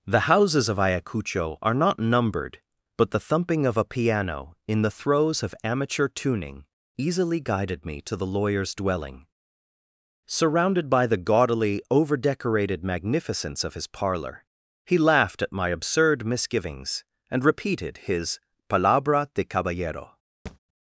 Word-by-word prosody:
The - - +4
houses 160 - +5
of 105 -3 -1
Ayacucho 90 -4 -2
are 110 +2 +1
not 130 - +2
numbered, 115 -1 0 0.4
but - - +3
the - - 0
thumping 160 -2 0
of 120 - -1
a 110 - +3
piano 95 - -2
in 110 0 0
the 110 -1 +1
throes 150 +6 +1
of - - -4
amateur 135 +4 0
tuning 85 - -5 0.3
easily 170 +4 -1
guided 100 -9 -4
me 75 -4 -9
to - - -5
the 95 - -5
lawyer's 100 0 -1
dwelling. 80 -10 -5 1.0
Surrounded 170 0 +3
by 125 -1 +4
the 115 -2 +1
gaudily 110 +1 +2
overdecorated 130 - +1
magnificence 95 - -2
of - - -8
his - - -5
parlor, 90 -9 -5 0.4
he 180 - +4
laughed 155 - +4
at - - -3
my 95 -1 -2
absurd 130 - +3
misgivings 90 - -2 0.3
and 130 0 -2
repeated 170 +4 0
his" 85 -1 -3 0.3
palabra 140 +10 +3
de - - 0
caballero." 90 -3 -4
110 Hz, 135 wpm, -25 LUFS, 95-145 Hz, 1.0 s, houses